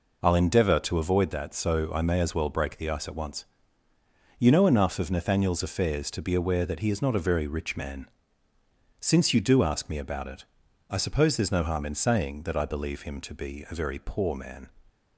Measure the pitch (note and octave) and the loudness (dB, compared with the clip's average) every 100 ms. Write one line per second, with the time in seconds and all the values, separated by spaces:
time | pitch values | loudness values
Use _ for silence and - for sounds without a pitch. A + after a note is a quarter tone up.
0 | _ _ F2 F2 F2+ A2+ G#2 D#2 - F2 | _ _ 4 4 6 4 6 2 2 -2
1 | D#2 F#2+ F#2 D2 D2 - F#2+ E2 D#2+ D#2+ | 2 2 2 -2 -8 -6 -2 0 0 -2
2 | E2 F2+ E2+ E2+ D2+ D#2+ D2+ - D#2 D2+ | 0 2 0 0 -2 -2 -4 -4 -6 -6
3 | - D#2 D2+ - - _ _ _ _ _ | -6 -8 -8 -10 -16 _ _ _ _ _
4 | _ _ _ _ B2 D#3+ G3 A#2 F#2 - | _ _ _ _ 6 6 6 6 4 0
5 | D#2+ F2+ - G2 G2 F2 - - F2 D2+ | -2 -2 2 2 2 0 -4 -2 -2 -2
6 | C#2+ - D#2+ F2+ F2 F2+ F2 D#2+ G#2+ G2+ | -4 -6 -2 0 2 0 0 -2 -2 0
7 | C#3 A2 F2 E2+ D2 D#2+ - - C#2+ C2+ | 0 0 0 0 0 -4 -6 -8 -8 -10
8 | B1 _ _ _ _ _ _ _ _ _ | -14 _ _ _ _ _ _ _ _ _
9 | - D#3+ - A#2 G#2+ C3 E2+ D2 - D2 | 2 4 4 2 4 4 4 -2 -6 -8
10 | C2+ C#2+ C2+ C2+ - _ _ _ _ G2 | -6 -8 -8 -14 -20 _ _ _ _ -4
11 | - - D#3 - F#2+ F2+ E2 D#2 D2 D2+ | -2 2 2 2 0 0 0 -4 -4 -2
12 | - A#2 C#2 D2 E2 D2+ D2 D2 D2 C#2+ | 0 0 0 -6 -4 -4 -2 -4 -6 -8
13 | - C#2 - C#2 C#2 C#2+ C#2+ D#2+ D2+ C#2 | -8 -10 -12 -10 -10 -10 -10 -6 -6 -6
14 | - - F#2 C#2 C2 C2 C2 - - _ | -8 -4 -4 -4 -10 -14 -18 -20 -20 _
15 | _ | _